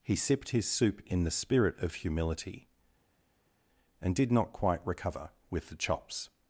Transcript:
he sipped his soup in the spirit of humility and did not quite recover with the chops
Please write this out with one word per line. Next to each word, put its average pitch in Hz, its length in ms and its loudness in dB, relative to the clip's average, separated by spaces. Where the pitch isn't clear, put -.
he 104 120 2
sipped - 340 0
his 117 180 0
soup - 380 2
in 90 180 2
the 82 80 2
spirit - 480 2
of 85 140 -2
humility 80 720 -4
and 90 140 0
did 127 160 2
not 113 220 2
quite 90 340 0
recover 80 440 -6
with 87 200 -4
the 82 60 -14
chops - 560 -4